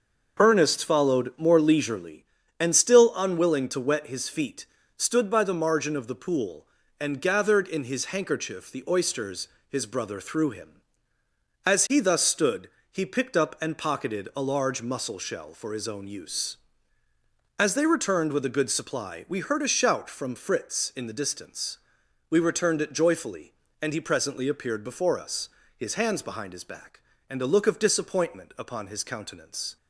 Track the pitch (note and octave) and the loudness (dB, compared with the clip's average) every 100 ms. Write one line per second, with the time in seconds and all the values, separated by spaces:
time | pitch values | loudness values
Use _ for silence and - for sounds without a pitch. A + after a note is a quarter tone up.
0 | _ _ _ - G#3+ G#3+ D3 - - D#3 | _ _ _ 6 6 8 4 2 2 4
1 | C#3 C3 A#2+ - D#3+ E3 D#3 D#3 A2+ G#2 | 4 4 0 0 6 6 8 4 2 -6
2 | E2+ D#2 _ _ _ _ E3+ D#3+ - A#3+ | -8 -18 _ _ _ _ 2 4 10 10
3 | A#3 F#3 F#3+ E3+ F3 D3 B2+ C#3 B2+ D3+ | 10 4 -2 2 2 2 0 -2 0 -2
4 | A#2+ B2+ - - C3+ - - _ _ - | -2 -8 -6 -4 -6 -8 -20 _ _ -4
5 | - A#3+ G3+ A3 G3 E3+ D#3+ D#3+ D3 D3 | 2 2 2 0 2 0 0 0 0 -4
6 | A2+ B2 - D#3+ G2+ D2+ _ _ _ _ | -6 -8 -2 -2 -2 -8 _ _ _ _
7 | D3 C3+ F3+ G3+ G3+ G#3 F#3+ D#3+ B2 C3 | -6 -2 0 2 4 2 2 -6 -4 -6
8 | - G3 F#3 C#3 - F#2+ - C3 - F3+ | -4 -6 -4 -4 -4 -10 -12 -12 -2 0
9 | E3+ - G2+ F#2 - _ _ C#3 A2 B2 | 0 -4 -6 -8 -12 _ _ -6 -4 -6
10 | G#2+ G2+ - D#3 D#3 F#2+ D#2 _ _ _ | -4 -8 -4 -2 -2 -2 -16 _ _ _
11 | _ _ _ _ _ _ F#3 G3 - C#4 | _ _ _ _ _ _ 2 4 4 4
12 | F#3 E3 - - D3 F#2+ F#2 _ _ - | 4 4 2 2 2 2 -10 _ _ -6
13 | F#3 - B3+ E3+ D#3 - D#3+ D#3 D#3 C#3 | -2 -2 0 0 0 -2 -6 -4 -4 -2
14 | B2+ G#2+ F#2+ - C3+ C#3 C3 B2+ A#2 B2+ | -4 -6 -6 -6 -2 0 0 -2 -6 -6
15 | - F#2+ - G2 D#2 D#2+ A2 G#2+ A2 G2+ | -6 -8 -8 -10 -12 -12 -8 -6 -6 -8
16 | G2 G2+ E2 - - - _ _ _ _ | -10 -12 -8 -6 -6 -8 _ _ _ _
17 | _ _ _ _ _ - G3+ G#3+ D#4 E4 | _ _ _ _ _ 0 0 2 2 2
18 | - F#3 D#3 C#3+ C3 C3 B2+ - - C3 | 2 0 0 0 -2 0 0 -2 -4 -8
19 | F#2+ E2+ - F#3+ D3+ D4 C#4 - A#3+ C3 | -8 -12 -8 -6 -2 -2 0 2 2 2
20 | - - C3+ A#2+ - A#2 - - - - | -4 -8 -8 -8 -2 -2 -2 -6 -6 -6
21 | A#2 A2 C#3+ - E2 - - - _ _ | -8 -4 -6 -6 -12 -10 -10 -10 _ _
22 | _ _ _ E3 E3 - F3 D#3+ D3+ - | _ _ _ 2 2 0 0 0 -2 2
23 | E3+ E3 A#2 E2 D2 _ _ _ D#3 D#3 | 2 2 -4 -12 -16 _ _ _ -4 -4
24 | D#3+ D3 C3+ B2+ C3 C#3+ B2 G#2+ G#2+ - | 0 0 0 -2 -4 -2 -4 -6 -8 -2
25 | F3+ A2+ D#2 - - _ _ _ A2+ - | 0 0 -4 -10 -10 _ _ _ -8 -2
26 | A3+ F#3+ - A2 G2 F2 - E2+ - _ | -2 -2 -6 -10 -12 -14 -14 -16 -16 _
27 | _ _ _ C3+ B2+ G3+ G#3 E3 G#3+ - | _ _ _ -6 2 2 2 2 0 0
28 | E3+ F#3+ E3+ F#2+ F2 - A#2 A#2 G2 G#2 | -2 -2 -2 -6 -18 -14 -10 -10 -10 -10
29 | - A#2 G2+ F2 D#2+ - - - | -8 -8 -10 -16 -14 -10 -10 -10